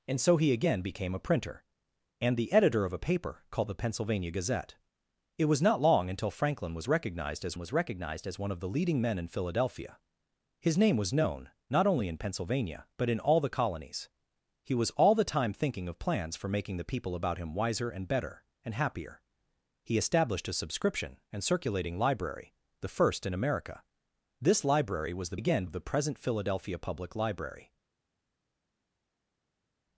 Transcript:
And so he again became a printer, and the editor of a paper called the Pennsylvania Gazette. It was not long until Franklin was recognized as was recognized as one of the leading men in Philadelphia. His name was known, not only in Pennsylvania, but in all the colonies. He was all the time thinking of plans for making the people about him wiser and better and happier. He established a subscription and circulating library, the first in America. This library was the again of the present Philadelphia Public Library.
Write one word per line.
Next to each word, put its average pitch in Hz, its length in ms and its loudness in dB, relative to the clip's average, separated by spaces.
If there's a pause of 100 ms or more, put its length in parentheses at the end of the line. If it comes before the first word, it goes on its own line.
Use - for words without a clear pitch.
And 135 120 0
so 175 180 6
he 151 140 6
again 120 300 2
became 92 340 -4
a 95 40 -4
printer, - 440 -2 (560)
and 123 180 2
the 117 140 0
editor 147 340 6
of 87 80 -2
a 90 60 -4
paper - 520 -4
called 110 160 0
the 98 80 -6
Pennsylvania 104 560 -2
Gazette. 95 440 -4 (640)
It 165 80 2
was 151 160 4
not 196 200 4
long 127 280 4
until 95 220 -2
Franklin 139 420 -2
was 82 160 -4
recognized 85 560 -2
as 87 140 -4
was 87 160 -6
recognized 90 540 -4
as 92 140 -6
one 101 120 -2
of 87 100 -4
the 92 80 -4
leading 151 320 0
men 110 180 0
in 85 100 -4
Philadelphia. 92 720 -2 (600)
His 165 180 2
name 202 200 6
was 104 160 0
known, 80 380 0 (180)
not 175 180 2
only 127 220 2
in 80 100 -4
Pennsylvania, 98 680 -4 (100)
but 123 120 2
in 110 120 2
all 156 200 4
the 139 80 -2
colonies. 85 600 -4 (540)
He 131 120 -2
was 117 160 2
all 190 240 6
the 208 100 2
time 123 280 0
thinking 98 360 -2
of 85 100 -8
plans 92 380 -2
for 98 120 -6
making 98 280 -2
the 87 80 -4
people 95 300 -4
about 85 240 0
him 82 160 -6
wiser 117 340 -2
and 92 180 -6
better 117 380 -4 (180)
and 113 120 -6
happier. 113 480 -4 (600)
He 113 140 0
established 113 520 2
a 92 40 -4
subscription - 680 -4 (140)
and 101 100 -6
circulating 95 540 0
library, 101 560 -2 (280)
the 95 80 -6
first - 360 0
in 92 80 -2
America. 107 500 -4 (580)
This 165 240 4
library 98 500 2
was 90 160 -6
the 92 60 -4
again 113 300 0
of 82 80 -6
the 87 100 -6
present 143 360 -2
Philadelphia 101 600 -2
Public - 380 -6
Library. 87 560 -4 (2250)